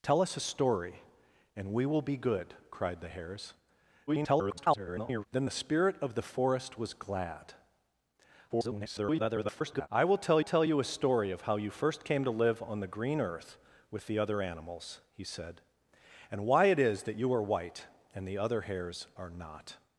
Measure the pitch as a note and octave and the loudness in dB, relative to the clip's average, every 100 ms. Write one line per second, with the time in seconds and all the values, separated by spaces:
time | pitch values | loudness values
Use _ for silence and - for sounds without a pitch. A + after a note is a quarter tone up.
0 | - D3+ F#3 - - - C3+ G2+ F2 F2 | 4 4 4 0 -6 0 2 2 -2 -10
1 | - - _ _ _ - G2 A2 C3+ D#3 | -20 -20 _ _ _ -10 -2 0 2 0
2 | C#3 C3+ B2 G2 F2 - - - F#2 F2 | 0 -2 0 -2 -4 -16 -18 -4 -4 -4
3 | F2 E2+ E2 G2+ - - _ _ _ _ | -10 -10 -10 -10 -12 -18 _ _ _ _
4 | - D3+ D3+ C#3+ G3 - F3 B2+ F#2 F2 | -2 0 4 2 2 0 2 2 0 -4
5 | A#2 A#2 G2+ B2+ C3 - - D#3 F#3+ - | -2 -4 -2 -2 0 -4 0 2 2 0
6 | C#3 A2+ - - C3 C3 - - A2 - | -4 -4 -4 0 2 0 -4 -8 -8 -8
7 | - G2 F2 D2+ - - _ _ _ _ | -6 -4 -4 -8 -16 -20 _ _ _ _
8 | _ _ _ - - A#2 A#2 G#2+ G#2 - | _ _ _ -20 -4 -2 -2 -6 -8 -2
9 | G2+ - A2+ A2 G#2 - D#3 - - A2+ | 0 2 2 0 -2 -4 -4 -4 0 2
10 | E3+ G3 - D#3+ D#3 E3 D#3+ D3+ A#2+ - | 4 4 6 4 6 2 4 2 0 0
11 | C#3 B2 G2+ F2+ - G#2 G#2 - D3 D#3 | 2 4 2 -2 -2 0 -2 0 -2 -2
12 | - C#3+ C3 A2+ A#2 A2+ A#2 G#2 F#2+ G#2 | 0 2 2 4 4 4 -4 -6 -6 -4
13 | A#2+ D3+ G2 E2 - - _ - _ G#2+ | -2 0 -2 -4 -12 -20 _ -20 _ -10
14 | - G#2+ G#2+ G#2 F#2 E2 D#2+ E2+ - - | -2 0 2 0 -2 -6 -10 -12 -12 -16
15 | _ - F#2+ - E2+ F2 _ _ _ _ | _ -14 -10 -10 -10 -12 _ _ _ _
16 | - - - G2+ G#2+ C#3+ G3 E3 B2 G2 | -20 -20 -10 -4 2 6 6 6 4 4
17 | - G#2+ B2+ B2 G#2 G2 F2 - - _ | -4 -2 2 2 2 0 -2 -12 -18 _
18 | _ G2+ F#2+ G2 A2 A#2 G2 F#2+ F2 F2 | _ -10 -6 -2 0 -2 -2 -4 -6 -8
19 | - - F2+ E2+ E2 D#2 - - _ | -14 -14 -12 -12 -12 -14 -16 -20 _